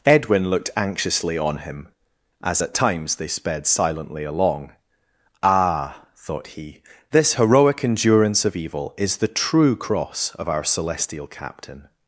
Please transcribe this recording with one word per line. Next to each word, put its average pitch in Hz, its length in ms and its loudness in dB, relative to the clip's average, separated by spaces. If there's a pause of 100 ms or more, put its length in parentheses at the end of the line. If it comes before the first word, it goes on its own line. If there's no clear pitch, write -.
Edwin 107 440 4
looked 92 260 0
anxiously 90 640 -2
on 76 220 -2
him 71 280 -14 (560)
as 87 200 -2
at - 120 -6
times 85 440 -2
they 80 100 -8
sped 78 400 -6
silently 78 560 -2
along: 76 480 -2 (720)
"Ah!" 90 720 0
thought - 400 -10
he, 76 260 -14 (300)
"this 151 220 4
heroic 135 500 4
endurance 110 600 4
of 104 100 0
evil 76 400 -6
is 98 220 -2
the 110 100 0
true 147 480 2
cross - 640 -4
of 82 80 -6
our 76 160 -2
celestial 80 640 -6
Captain! - 640 -16 (180)